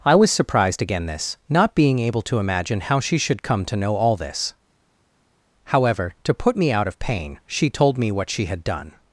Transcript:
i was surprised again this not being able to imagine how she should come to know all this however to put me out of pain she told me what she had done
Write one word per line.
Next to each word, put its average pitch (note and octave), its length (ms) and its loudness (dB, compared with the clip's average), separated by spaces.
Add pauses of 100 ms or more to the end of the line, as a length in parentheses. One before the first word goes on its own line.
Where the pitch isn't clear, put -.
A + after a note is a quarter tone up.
i D3 120 6
was G#3 160 6
surprised G2 500 0
again F2+ 240 -2
this D#2 320 -8 (100)
not F3+ 280 2
being C#3 240 4
able A#2 240 -2
to A#2+ 160 -2
imagine F#2+ 420 -2
how C#3 180 0
she D#3 200 -2
should - 240 -2
come G2+ 220 0
to - 100 -6
know G2+ 200 0
all A2 200 2
this D#2 400 -8 (1080)
however A#2+ 600 0
to C#3 80 0
put A#3+ 240 0
me F3 160 2
out G#2 160 0
of F2+ 100 -6
pain D#2+ 480 -6
she - 240 -2
told C#3 300 2
me A2+ 120 0
what G2 200 -4
she A2 140 -4
had F2 180 -8
done D#2 300 -6 (200)